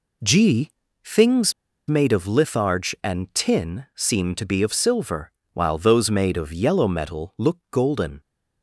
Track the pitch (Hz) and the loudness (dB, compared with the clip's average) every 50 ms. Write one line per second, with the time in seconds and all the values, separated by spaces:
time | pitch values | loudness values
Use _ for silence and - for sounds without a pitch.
0 | _ _ _ _ 120 98 123 196 226 208 123 110 151 _ _ _ _ _ _ _ | _ _ _ _ -2 2 4 4 4 4 4 2 -2 _ _ _ _ _ _ _
1 | _ - - - 226 240 254 254 214 - - _ _ _ _ _ _ - 151 147 | _ -2 4 4 4 4 4 2 0 0 -4 _ _ _ _ _ _ -2 2 2
2 | 143 127 117 95 85 101 104 135 156 - - 113 104 95 90 92 92 - - _ | 4 4 2 2 2 2 2 2 2 2 0 0 0 0 0 0 -2 -6 -10 _
3 | - 101 90 90 92 - _ - - - 240 160 85 82 87 113 135 _ _ - | -6 -4 -4 -4 -6 -6 _ -4 -2 0 0 0 -2 -4 -8 -10 -12 _ _ -6
4 | - - 123 98 87 90 90 - 110 92 101 95 104 107 - - - 233 247 233 | -4 -2 -2 0 -2 -2 -4 -6 -4 -2 0 0 0 -2 -2 -2 0 0 0 0
5 | 151 - 87 76 78 - _ _ _ _ _ - 87 78 78 80 85 110 113 120 | -4 -6 -8 -8 -8 -14 _ _ _ _ _ -2 -2 0 -2 2 4 4 4 4
6 | 110 107 107 98 98 92 87 87 78 71 82 85 104 143 190 190 131 98 90 82 | 4 2 0 0 0 0 -2 -2 -6 -6 -6 -2 0 0 2 2 0 0 0 -4
7 | 76 80 85 78 80 - _ - 110 151 175 _ _ _ - 127 123 139 151 113 | -4 -6 -8 -10 -10 -10 _ -2 -2 -2 -2 _ _ _ -2 -2 0 0 -2 -2
8 | 87 76 71 71 _ _ _ _ _ _ _ _ | -4 -6 -8 -14 _ _ _ _ _ _ _ _